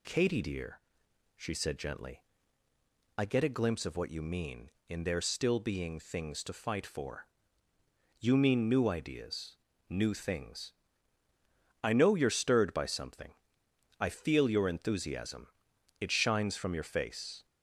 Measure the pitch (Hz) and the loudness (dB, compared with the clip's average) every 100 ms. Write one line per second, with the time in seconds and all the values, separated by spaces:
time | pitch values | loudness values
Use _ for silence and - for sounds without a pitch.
0 | - - 185 156 76 67 60 - _ _ | -2 2 2 2 -2 -4 -6 -12 _ _
1 | _ _ _ _ - 80 80 71 73 69 | _ _ _ _ -8 -4 -4 -4 -6 -8
2 | 64 - _ _ _ _ _ _ _ _ | -10 -14 _ _ _ _ _ _ _ _
3 | _ - 104 131 151 117 113 113 95 82 | _ -4 0 2 0 2 0 0 -2 -2
4 | 87 80 78 87 78 60 - _ _ 85 | -4 -4 -4 -2 -4 -8 -16 _ _ -4
5 | 85 87 - - 123 120 110 95 85 80 | -2 0 -2 0 0 2 0 -4 -4 -8
6 | - 90 80 71 - - - 104 - - | -6 -6 -6 -8 -8 -8 -6 -6 -6 -10
7 | 67 - - _ _ _ _ _ _ _ | -8 -12 -18 _ _ _ _ _ _ _
8 | _ _ 110 135 139 123 110 131 113 85 | _ _ 2 6 6 4 4 4 4 0
9 | 73 62 57 - - _ _ _ _ 90 | -6 -12 -10 -12 -12 _ _ _ _ 0
10 | 107 98 - 82 58 - - _ _ _ | 0 0 -4 -6 -8 -14 -16 _ _ _
11 | _ _ _ _ _ _ _ _ 110 117 | _ _ _ _ _ _ _ _ 2 6
12 | 175 202 123 - - 120 95 78 69 - | 6 6 4 2 4 4 4 0 -4 -6
13 | 65 - - _ _ _ _ _ _ _ | -8 -12 -18 _ _ _ _ _ _ _
14 | 98 - - 151 131 107 95 85 - 98 | -4 -2 2 4 6 4 2 0 -2 -2
15 | 80 64 58 62 65 _ _ _ _ _ | -2 -6 -8 -12 -16 _ _ _ _ _
16 | 98 - 123 107 104 - 95 82 - - | -2 0 2 2 0 -2 -4 -4 -2 -2
17 | 60 - - - _ _ | -4 -8 -12 -14 _ _